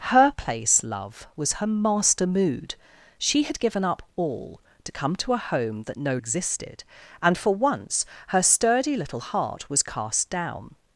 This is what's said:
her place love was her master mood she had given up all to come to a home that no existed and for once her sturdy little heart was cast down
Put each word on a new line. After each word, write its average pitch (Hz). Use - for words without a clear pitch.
her 262
place -
love 104
was 147
her -
master 208
mood 180
she -
had 311
given 208
up 175
all 156
to -
come 143
to -
a 240
home 113
that -
no 135
existed -
and 175
for 202
once 196
her 185
sturdy 254
little 139
heart 123
was 139
cast -
down 147